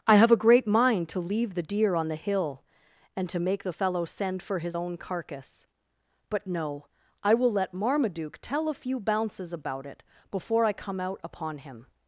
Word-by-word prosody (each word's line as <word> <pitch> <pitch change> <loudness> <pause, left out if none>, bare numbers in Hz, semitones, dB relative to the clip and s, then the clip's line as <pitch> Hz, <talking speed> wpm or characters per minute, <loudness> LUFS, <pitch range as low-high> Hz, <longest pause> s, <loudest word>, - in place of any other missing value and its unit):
I 215 - +10
have 230 +3 +9
a 235 - +10
great 230 +2 +7
mind 215 -5 +4
to 185 - -3
leave 205 +4 -1
the 175 - -1
deer 205 +2 +1
on 165 -1 0
the 160 - -2
hill, 155 -5 -2 0.5
and 185 -2 -3
to 175 0 -1
make 190 +3 -1
the 185 - -3
fellow 180 0 -1
send 185 +1 -3
for 195 -4 -3
his 170 0 -4
own 175 0 -4
carcass; 165 -7 -7 0.6
but 210 -1 -2
no, 150 -5 -4 0.4
I 205 +2 +6
will 245 0 +4
let 190 -2 -1
Marmaduke 200 - -1
tell 300 +5 -1
a 310 - 0
few 260 -1 -4
bounces 210 -4 -1
about 135 -4 -6
it 140 - -13 0.3
before 225 +4 +1
I 215 - +4
come 195 -2 -7
out 185 +1 -4
upon 160 -2 -7
him. 130 -4 -15
190 Hz, 200 wpm, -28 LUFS, 170-215 Hz, 0.6 s, I